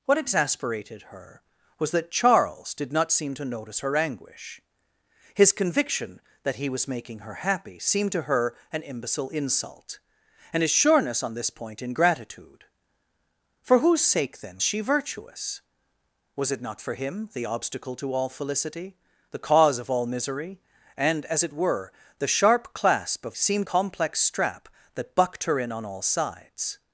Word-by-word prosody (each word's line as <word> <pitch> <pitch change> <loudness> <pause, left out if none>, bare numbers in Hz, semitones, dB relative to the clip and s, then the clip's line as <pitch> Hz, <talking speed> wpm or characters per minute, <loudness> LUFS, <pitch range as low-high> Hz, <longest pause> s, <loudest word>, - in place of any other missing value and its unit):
What 280 0 +4
exasperated 115 - -1
her - - -20 0.4
was 155 -1 -1
that 170 -1 -1
Charles 240 +4 +4
did 145 -3 -7
not 160 +2 +1
seem 150 -3 +2
to 145 - -8
notice 110 -4 -5
her 135 +1 -2
anguish. 150 - -4 0.7
His 200 -1 +9
conviction 215 +10 -1 0.2
that - - -2
he 140 0 -3
was 130 +1 -2
making 120 -4 -8
her 105 0 -13
happy 195 -1 -3
seemed 200 0 +1
to 175 -4 -2
her 120 -5 0 0.2
an 155 - -4
imbecile 130 -2 -4
insult, 145 -4 -3 0.5
and 165 0 +1
his 160 - +3
sureness 290 - +5
on 115 - -5
this 120 +1 -1
point 110 -2 -12
ingratitude. 160 +8 -1 1.0
For 250 -1 +6
whose 330 +3 +4
sake, 145 - +3
then 95 -2 -6
she 210 - +2
virtuous? 285 +5 -3 0.7
Was 140 0 -1
it 135 - -4
not 110 -4 -9
for - - -6
him, 190 - -6
the 120 -2 -5
obstacle 120 +2 -5
to 135 0 -6
all 130 0 -1
felicity, 155 +7 -4 0.3
the - - -8
cause 155 -4 +5
of 120 +2 -10
all 125 -1 0
misery, 140 +9 -5 0.4
and, 150 +2 +1
as 160 0 +3
it 165 - -5
were, 145 - -2 0.3
the 140 - -3
sharp 230 - +4
clasp - - +1
of - - -9
seemed 200 -1 +1
complex 180 -4 -1
strap - - +1 0.3
that - - -9
bucked 185 0 +2
her - - +1
in 120 -2 -4
on 115 0 -7
all 95 -2 -10
sides. 95 - -2
145 Hz, 165 wpm, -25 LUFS, 125-185 Hz, 1.0 s, His